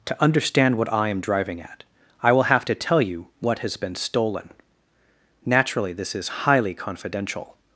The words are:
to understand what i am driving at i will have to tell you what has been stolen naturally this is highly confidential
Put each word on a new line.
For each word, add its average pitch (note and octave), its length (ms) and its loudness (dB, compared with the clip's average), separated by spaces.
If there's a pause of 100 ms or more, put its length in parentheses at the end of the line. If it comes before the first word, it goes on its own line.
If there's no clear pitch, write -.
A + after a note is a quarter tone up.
to - 160 -2
understand C#3+ 560 4
what A2+ 140 -2
i G#2+ 180 0
am F#2+ 120 -4
driving F#2+ 400 -2
at - 220 -18 (400)
i A#2+ 80 8
will C3 120 6
have B2 220 2
to A2+ 100 0
tell - 260 2
you F2+ 260 -4 (120)
what A2+ 200 -2
has A2 180 -6
been F2+ 180 -6
stolen A2 560 -4 (960)
naturally B2 480 0
this F#2 220 -8
is F#2+ 120 -6
highly A#2+ 460 2
confidential G2 800 -8 (200)